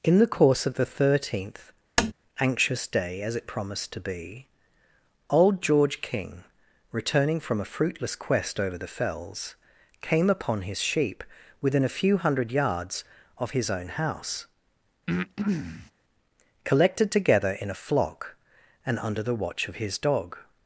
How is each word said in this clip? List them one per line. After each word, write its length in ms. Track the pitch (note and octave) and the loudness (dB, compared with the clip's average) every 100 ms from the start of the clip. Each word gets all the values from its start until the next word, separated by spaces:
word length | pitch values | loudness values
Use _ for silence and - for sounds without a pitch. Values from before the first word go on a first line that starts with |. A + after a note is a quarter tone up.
In 140 | - F#3 | 6 6
the 160 | A3+ | 6
course 320 | - C#3+ C3 | 6 6 6
of 80 | C#3 | 0
the 120 | B2+ | -2
thirteenth, 840 | B2 - C#3 C#3 - G2+ G2 - - _ _ - A3 - _ - | -4 2 4 4 0 -6 -8 -14 -20 _ _ 0 0 -8 _ -2
anxious 480 | C3 A#2+ - B2 - | 0 2 -2 -2 -2
day 320 | A2 F2+ F#2 | -2 -2 -4
as 160 | G#2 A#2 | -4 -4
it 100 | - | -6
promised 460 | A#2 G2 G2+ - | -6 -4 -6 -8
to 80 | - | -8
be, 460 | F#2+ F2 E2+ A#2 - _ _ _ _ _ _ _ _ | -8 -8 -10 -14 -20 _ _ _ _ _ _ _ _
old 320 | D3 F#3+ F#3+ | 6 6 4
George 380 | - D3 D3 - | 4 4 4 0
King, 460 | - A2+ F2 F2 - _ _ _ _ | -6 -6 -6 -14 -20 _ _ _ _
returning 500 | A2+ - D3 C#3+ D#3+ | -6 0 2 2 0
from 180 | - G#2+ | -2 -2
a 80 | F#2+ | -2
fruitless 480 | - D#3+ F3+ B2 - | -2 -2 -2 -8 -6
quest 420 | - A#2+ - - | 0 0 0 -4
over 200 | G2 F2 | -4 -4
the 100 | F2+ | -10
fells, 680 | - A2+ E2 F2+ F#2+ - - _ _ _ _ | -4 -4 -4 -10 -12 -14 -16 _ _ _ _
came 300 | - D#3+ F#3+ | 0 2 4
upon 320 | F#3+ - G#2+ | 2 0 -2
his 180 | F#2 G2 | -4 -4
sheep 440 | - D#3+ A#2+ - - - - _ | -2 0 -2 -4 -18 -20 -20 _
within 240 | C#3 C#3 | 0 2
a 120 | C3 - | 0 2
few 200 | F#3+ G3 | 2 2
hundred 360 | E3+ C3 A2+ | 2 0 0
yards 520 | C3 C#3 F2 F2+ - - - _ - | 0 0 -2 -6 -10 -12 -20 _ -8
of 140 | A#2+ | -4
his 200 | C3 A2 | -2 -2
own 200 | F#2 F2+ | -4 -4
house, 560 | - D#3+ - - - - _ _ _ _ _ - F3+ F3+ - G#3 E3+ E2+ D#2+ - _ _ _ _ _ _ _ | -4 -4 -4 -8 -10 -12 _ _ _ _ _ -4 -4 -4 -4 -2 -2 -6 -12 -18 _ _ _ _ _ _ _
collected 460 | - C#3 F3+ - G#3 | 0 4 4 2 2
together 440 | G#3+ F3+ G#2+ F#2+ | 2 4 4 4
in 180 | G2 G2+ | -4 -6
a 100 | F#2 | -8
flock 540 | - C#3+ D#2+ - - - _ _ _ _ - | 0 0 0 -4 -16 -16 _ _ _ _ -4
and 140 | A2 | -4
under 240 | A2 G#2 | -2 -4
the 180 | A2 A#2+ | -2 -2
watch 260 | F2 - - | -4 -4 -8
of 100 | F#2+ | -6
his 200 | G#2+ - | -6 -2
dog. 400 | D3 C3 E2+ - - _ | 0 0 -4 -14 -20 _